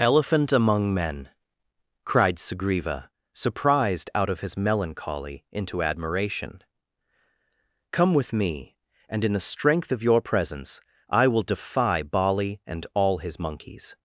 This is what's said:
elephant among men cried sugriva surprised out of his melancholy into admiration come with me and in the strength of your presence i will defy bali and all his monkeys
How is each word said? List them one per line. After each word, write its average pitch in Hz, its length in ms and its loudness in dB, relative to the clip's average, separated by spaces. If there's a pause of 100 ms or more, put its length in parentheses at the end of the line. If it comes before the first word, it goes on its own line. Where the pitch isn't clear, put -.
elephant 147 500 4
among 104 440 4
men 78 340 -4 (760)
cried 95 340 2
sugriva 90 720 -2 (220)
surprised 120 840 0
out 98 160 0
of 87 80 -4
his - 180 -6
melancholy 78 920 -4
into 90 320 -4
admiration 82 800 -4 (1300)
come 175 240 2
with 135 180 0
me 85 420 -4 (320)
and 107 160 -4
in 104 100 2
the 101 60 0
strength 156 520 0
of 117 100 -2
your 117 180 4
presence 78 640 -2 (260)
i 123 200 4
will 113 160 4
defy 101 580 0
bali 98 640 0
and 82 300 -8
all 98 240 4
his 80 180 -6
monkeys - 580 -8 (200)